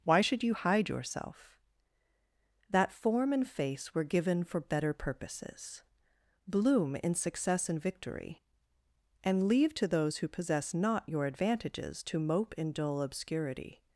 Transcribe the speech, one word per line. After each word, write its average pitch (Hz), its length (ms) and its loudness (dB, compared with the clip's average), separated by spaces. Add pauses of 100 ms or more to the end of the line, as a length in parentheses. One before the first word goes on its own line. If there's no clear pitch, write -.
Why 170 180 6
should 226 240 2
you 233 100 2
hide 208 380 2
yourself? - 680 -8 (1080)
That - 240 2
form 240 400 0
and 262 160 0
face - 460 -4
were 160 80 2
given 175 400 2
for 170 180 -2
better 151 320 0
purposes. - 920 -8 (640)
Bloom 196 500 2
in 170 180 0
success - 540 -2
and 160 120 -2
victory! - 640 -8 (800)
And 190 240 2
leave 277 280 4
to 202 120 0
those 156 320 2
who 156 100 -2
possess 160 460 -2
not 208 340 0
your 147 160 -2
advantages 180 800 -2
to - 140 -2
mope 160 400 0
in 160 140 -2
dull 147 280 -2
obscurity! 143 800 -6 (160)